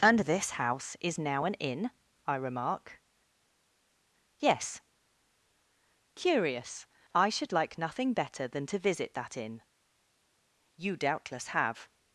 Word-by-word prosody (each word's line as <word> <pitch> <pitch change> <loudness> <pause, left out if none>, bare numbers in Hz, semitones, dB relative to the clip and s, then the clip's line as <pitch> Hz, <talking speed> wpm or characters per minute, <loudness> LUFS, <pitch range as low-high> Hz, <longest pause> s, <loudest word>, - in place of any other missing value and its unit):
"'And 225 +2 +11
this 190 -1 +2
house 120 +2 -1
is 170 -1 -1
now 140 -3 +1
an 185 +4 +1
inn?' 155 - -2 0.3
I 145 - +1
remark. 130 - -3 1.4
"'Yes.' - - +3 1.3
"'Curious. 235 - +1 0.3
I 180 +3 +7
should 280 +2 -1
like 165 -1 +2
nothing 250 +11 0
better 135 - -2
than 140 +3 -5
to 205 - -1
visit 195 -3 0
that 125 - -6
inn.' 110 +1 -8 1.1
"'You 190 +2 -2
doubtless 135 -4 -2
have.' - - 0
165 Hz, 120 wpm, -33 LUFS, 130-205 Hz, 1.4 s, And